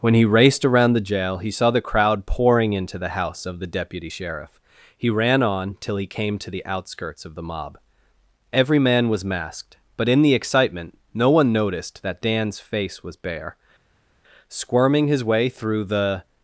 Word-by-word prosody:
When 115 -1 +4
he 115 0 +7
raced 130 +6 +6
around 120 -2 +5
the 115 - +1
jail 95 -2 -3
he 105 +4 -6
saw 120 +4 +2
the 125 +1 +2
crowd 105 -3 +1
pouring 120 -4 +2
into 95 0 -5
the 90 0 -6
house 90 +1 -5
of 90 -1 -9
the 95 - -8
deputy 90 -1 -7
sheriff. - - -10 0.4
He 120 - -1
ran 120 +4 +3
on 100 -3 -2
till 105 -4 -5
he 100 -1 -5
came 105 +1 -4
to 95 - -11
the 95 -1 -9
outskirts 95 -2 -9
of 80 - -16
the 85 - -11
mob. 85 -1 -10 0.8
Every 130 +4 +4
man 125 -3 +3
was 105 -3 -2
masked, 90 -5 -7 0.2
but 115 +1 -1
in 130 +4 +5
the 145 -3 +6
excitement 105 -8 0 0.2
no 120 +4 +2
one 145 -4 +5
noticed 105 -4 -3
that 90 -2 -7
Dan's 110 -2 -2
face 100 -4 -6
was - - -13
bare. - - -9 0.9
Squirming 135 +4 +2
his 145 -4 0
way 115 +3 +2
through 110 -3 -4
the 100 -2 -2
110 Hz, 185 wpm, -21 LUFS, 95-120 Hz, 0.9 s, he